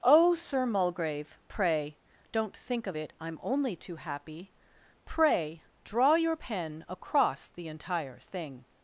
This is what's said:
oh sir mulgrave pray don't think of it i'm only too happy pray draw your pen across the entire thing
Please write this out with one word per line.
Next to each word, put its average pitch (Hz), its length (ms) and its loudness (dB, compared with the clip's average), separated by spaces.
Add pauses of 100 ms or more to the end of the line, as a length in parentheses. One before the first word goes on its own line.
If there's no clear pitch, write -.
oh 330 300 8
sir 269 320 -2
mulgrave 175 720 -2 (100)
pray 156 500 0 (340)
don't 220 240 -2
think 240 320 -6
of 165 100 -4
it 156 240 -6
i'm 165 220 -8
only 254 340 0
too - 220 -10
happy 156 560 -10 (520)
pray 175 580 0 (200)
draw 254 320 4
your 330 220 0
pen 160 540 -6
across 185 600 0
the 170 180 -12
entire 156 520 -6
thing 139 460 -10 (180)